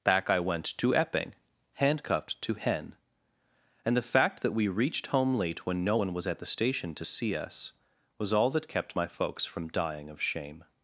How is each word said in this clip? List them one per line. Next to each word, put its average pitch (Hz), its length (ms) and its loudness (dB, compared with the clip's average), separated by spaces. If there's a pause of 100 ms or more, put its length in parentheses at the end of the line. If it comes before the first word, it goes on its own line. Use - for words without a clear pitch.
Back 95 280 4
I 92 80 4
went 87 380 -2
to 120 180 2
Epping 85 400 0 (400)
handcuffed - 680 0
to 113 100 -2
Hen, 92 420 -2 (880)
and 120 140 2
the 123 60 2
fact 143 400 2
that 107 100 2
we 107 140 2
reached 107 400 0
home 131 280 2
late 85 300 -2
when 90 180 0
no 104 140 2
one 98 180 0
was 87 140 -2
at 87 120 -2
the - 60 -10
station 117 500 -2
to 82 100 -6
see 98 340 -2
us, - 360 -8 (440)
was 104 160 -2
all 110 160 4
that 151 200 -2
kept - 280 -4
my 87 140 0
folks - 360 -4
from 85 220 -6
dying 78 420 -4
of 76 140 -8
shame. 78 420 -6 (180)